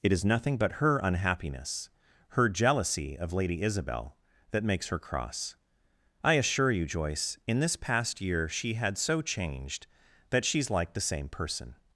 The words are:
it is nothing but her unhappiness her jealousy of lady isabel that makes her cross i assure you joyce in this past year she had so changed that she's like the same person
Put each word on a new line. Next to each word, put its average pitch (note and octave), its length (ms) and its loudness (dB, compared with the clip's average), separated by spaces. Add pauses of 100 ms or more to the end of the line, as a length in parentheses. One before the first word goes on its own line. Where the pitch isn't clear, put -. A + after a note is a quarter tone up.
it G2+ 80 4
is F#2 140 2
nothing A#2 320 2
but G#2+ 160 2
her D3 260 2
unhappiness F2+ 880 -2 (400)
her A#2+ 200 4
jealousy F#2+ 680 2
of E2+ 160 -4
lady F2 280 0
isabel C#2 540 -2 (360)
that G#2+ 120 2
makes G2 240 2
her E2+ 120 -2
cross - 560 -6 (680)
i D#3 100 4
assure C3+ 380 4
you F2+ 140 2
joyce D2+ 520 -4 (100)
in A2+ 120 2
this D#3+ 160 2
past - 460 -2
year E2+ 260 0
she A2+ 280 -4
had G#2 220 -2
so D#3+ 240 0
changed C#2 640 -6 (420)
that B2+ 160 2
she's C#3+ 240 0
like F2 240 0
the G2 80 -4
same C#2+ 280 -4
person - 460 -6 (200)